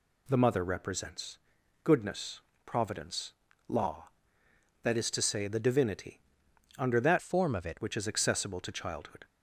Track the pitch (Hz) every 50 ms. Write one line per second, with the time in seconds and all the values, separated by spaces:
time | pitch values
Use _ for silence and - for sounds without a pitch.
0 | _ _ _ _ _ - 135 123 123 120 101 95 87 90 90 87 - 98 90 -
1 | - - - - - - - _ _ _ _ _ _ _ _ _ _ - 156 127
2 | 104 98 80 - - - - - _ _ _ _ _ - - 120 113 95 - -
3 | 76 87 - - - - _ _ _ _ _ _ _ - - 117 - 80 76 80
4 | - - _ _ _ _ _ _ _ _ _ _ _ _ _ _ - 120 113 113
5 | 110 - - 123 - - - 107 101 101 104 113 110 127 123 147 135 107 90 -
6 | - - - _ _ _ _ _ _ _ _ _ _ _ - - 131 127 120 120
7 | 117 151 180 165 - - - 180 190 156 117 92 - 85 80 - 117 107 - 117
8 | 98 110 - - - 131 107 - - 104 92 92 - - - - - 95 80 73
9 | 71 - - - - _ _ _